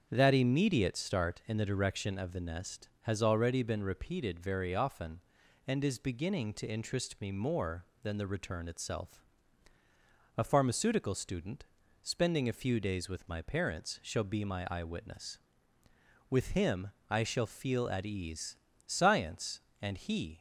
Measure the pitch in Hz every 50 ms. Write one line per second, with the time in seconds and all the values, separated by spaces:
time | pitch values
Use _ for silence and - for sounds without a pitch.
0 | _ _ - 117 135 139 135 131 127 123 123 156 208 226 185 123 92 82 - -
1 | - - - 92 87 87 - - - - 110 107 107 98 101 95 98 98 - -
2 | - 107 95 95 95 87 90 92 87 85 80 82 - - - - - _ _ _
3 | _ - 113 104 113 110 110 110 117 123 127 131 120 110 113 107 101 95 92 -
4 | - - 170 185 139 120 95 85 87 98 95 95 92 90 90 101 127 139 - -
5 | 85 80 80 90 _ _ _ _ _ - _ _ _ - 135 139 139 143 127 -
6 | - 139 123 117 156 185 208 165 113 107 104 - - 117 110 110 110 - - 127
7 | - - - - 107 98 98 98 107 139 170 160 101 82 82 85 - _ _ _
8 | - 107 104 104 104 92 101 92 - - 95 85 85 85 82 - - - 90 82
9 | 87 - - - _ _ _ _ _ _ _ _ _ - _ _ _ _ _ _
10 | _ _ _ _ _ _ _ - 113 - - 143 135 123 110 - - 226 226 190
11 | - 104 95 - - - 98 85 80 92 127 - - _ _ _ _ _ _ _
12 | _ - - - 175 175 170 151 127 117 110 - - 131 120 113 98 98 92 92
13 | 85 - 92 - - - 85 82 80 - - 160 180 127 82 78 - - - -
14 | - - - 120 107 95 110 107 104 98 95 90 90 - 87 87 85 82 85 85
15 | - - 87 - - - - - _ _ _ _ _ _ _ _ _ - _ _
16 | _ _ _ _ _ _ 127 127 - - - 185 208 165 104 90 95 101 - _
17 | _ _ 107 110 113 - - 131 113 - - - - 131 127 123 120 - 98 95
18 | 92 107 104 98 87 80 80 - - - - _ _ _ _ _ _ - - -
19 | 165 196 214 160 92 78 90 - - - - - _ _ _ _ - 101 98 87
20 | - - 220 202 117 80 80 -